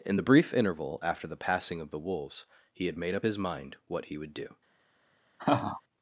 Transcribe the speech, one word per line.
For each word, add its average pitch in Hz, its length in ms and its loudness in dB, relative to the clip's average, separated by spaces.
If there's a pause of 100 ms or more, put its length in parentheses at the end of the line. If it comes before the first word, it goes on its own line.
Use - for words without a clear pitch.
In 101 140 2
the 95 80 2
brief 135 300 8
interval 80 500 0
after 85 240 -2
the 80 80 -8
passing 90 460 -2
of 73 100 -10
the 80 80 -6
wolves 78 460 -6 (280)
he 90 140 -4
had 80 100 -4
made 87 180 -2
up 101 120 -2
his 110 140 0
mind 80 400 -6 (100)
what - 180 -6
he 73 120 -8
would 76 160 -10
do. - 220 -10 (1500)